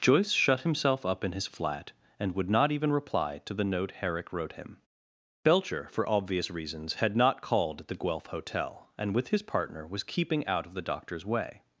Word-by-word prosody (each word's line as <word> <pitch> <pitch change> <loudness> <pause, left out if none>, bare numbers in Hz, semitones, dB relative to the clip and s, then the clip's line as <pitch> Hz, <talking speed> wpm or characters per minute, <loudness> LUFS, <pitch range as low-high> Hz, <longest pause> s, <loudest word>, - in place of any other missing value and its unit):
Joyce 170 +11 +6
shut 130 -9 +6
himself 145 -4 +2
up 95 - -1
in 95 -3 -1
his 95 +1 -2
flat, 100 - -5 0.3
and 100 -3 -1
would 95 0 -2
not 140 +8 +5
even 150 0 +1
reply 140 - 0
to - - -5
the 105 - 0
note 95 -1 -1
Herrick 85 -2 -4
wrote 85 -3 -4
him. - - -14 0.6
Belcher 180 +5 +4
for - - -1
obvious 95 -4 +1
reasons 80 -2 -5
had 110 -2 +1
not 125 +3 +5
called 80 - 0
at - - -20
the - - -5
Guelph - - -3
Hotel, - - -5
and 105 -2 -2
with 120 +4 +1
his 210 -1 +1
partner 80 - -3
was 100 +5 -4
keeping 160 - 0
out - - 0
of 85 - -18
the 95 - -4
doctor's - - -6
way. - - -2
100 Hz, 205 wpm, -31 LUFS, 90-145 Hz, 0.6 s, Joyce